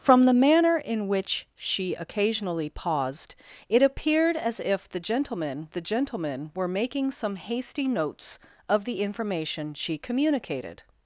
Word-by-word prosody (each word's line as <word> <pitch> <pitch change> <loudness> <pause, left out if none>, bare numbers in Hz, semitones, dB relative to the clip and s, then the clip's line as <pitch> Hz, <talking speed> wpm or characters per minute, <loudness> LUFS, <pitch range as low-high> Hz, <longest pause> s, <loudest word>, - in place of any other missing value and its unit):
From 255 -2 +8
the 255 0 +7
manner 325 +6 +6
in 225 -8 -3
which 195 -1 0
she 185 -2 -1
occasionally 185 -3 -1
paused, 150 -3 -3 0.3
it 240 +5 +6
appeared 310 +4 +3
as 230 -7 -3
if 195 -1 -2
the 180 - -5
gentleman 165 - -3
the 175 - -5
gentleman 165 - -3
were 185 0 -2
making 250 +9 -1
some 215 -7 -4
hasty 245 - -4
notes 160 - -3 0.3
of 210 0 +3
the 245 - -4
information 180 -8 -3
she 160 +2 -3
communicated. 245 - -2
205 Hz, 140 wpm, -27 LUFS, 165-255 Hz, 0.3 s, From